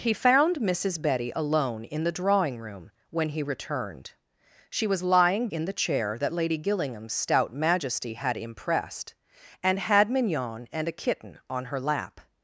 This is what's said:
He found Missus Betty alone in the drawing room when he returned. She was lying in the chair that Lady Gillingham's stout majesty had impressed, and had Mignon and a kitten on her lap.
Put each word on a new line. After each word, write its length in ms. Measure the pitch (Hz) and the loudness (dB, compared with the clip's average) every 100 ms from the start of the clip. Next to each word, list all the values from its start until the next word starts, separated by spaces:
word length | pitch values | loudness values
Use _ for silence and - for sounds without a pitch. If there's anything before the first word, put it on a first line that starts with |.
He 120 | 233 | 0
found 460 | 220 247 269 320 320 | 2 4 6 4 2
Missus 380 | 202 175 196 170 | 0 0 -2 -2
Betty 340 | 151 127 120 | 0 0 -2
alone 480 | - 151 156 135 110 | -2 2 2 2 -2
in 220 | 113 156 | -4 -2
the 60 | 160 | -2
drawing 460 | 170 185 202 160 120 | 0 2 2 2 -4
room 320 | 113 98 82 _ _ | -8 -10 -14 _ _
when 180 | 160 156 | -2 -2
he 140 | 151 | -2
returned. 680 | 143 131 - 139 104 73 - _ _ _ _ _ _ | -4 -4 -2 -2 -2 -8 -16 _ _ _ _ _ _
She 200 | - 214 | -4 0
was 160 | 185 | 0
lying 440 | 180 185 175 202 233 | 4 6 6 4 -2
in 180 | 165 | -2
the 80 | 165 | -4
chair 460 | - - 139 107 117 | -2 0 2 0 0
that 120 | 135 | -2
Lady 280 | 170 165 160 | 0 0 0
Gillingham's 540 | 165 202 139 110 110 | 0 0 -2 -4 -6
stout 380 | - - 143 123 | -6 2 2 2
majesty 640 | 123 160 175 143 - 120 | 0 2 2 0 -4 -6
had 240 | 113 131 107 | -4 -4 -4
impressed, 760 | 113 113 - 160 80 - - _ _ - - - | -6 -8 0 0 0 -12 -14 _ _ -20 -20 -2
and 160 | 185 190 | 0 0
had 320 | 185 202 214 | 4 4 6
Mignon 560 | 262 233 147 123 113 120 | 2 2 0 -2 -6 -8
and 160 | 156 156 | -4 -4
a 40 | |
kitten 480 | 165 254 - 107 - _ | -2 -2 -2 -6 -18 _
on 160 | 127 | -6
her 140 | 127 135 | -4 -2
lap. 420 | 135 143 95 - - _ | 0 -2 -2 -12 -20 _